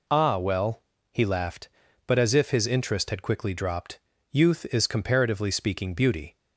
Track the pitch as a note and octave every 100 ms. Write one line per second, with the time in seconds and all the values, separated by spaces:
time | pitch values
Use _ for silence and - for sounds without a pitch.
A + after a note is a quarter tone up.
0 | _ D3 D#3 G2 F#2+ F#2 G#2 A2+ _ _
1 | _ - G#2+ F#2 F2 - - _ _ _
2 | - B2 A#2+ C#3 C#3 B2 G2 B2+ - G2+
3 | - G#2 - G#2+ G#2 F#2 F#2 F2 - -
4 | _ _ _ C#3 E3+ D#3+ - A#2 - A#2
5 | - B2+ A#2+ G2 G2+ - G#2+ F2+ F#2 F2
6 | C3 E2 D2+ _ _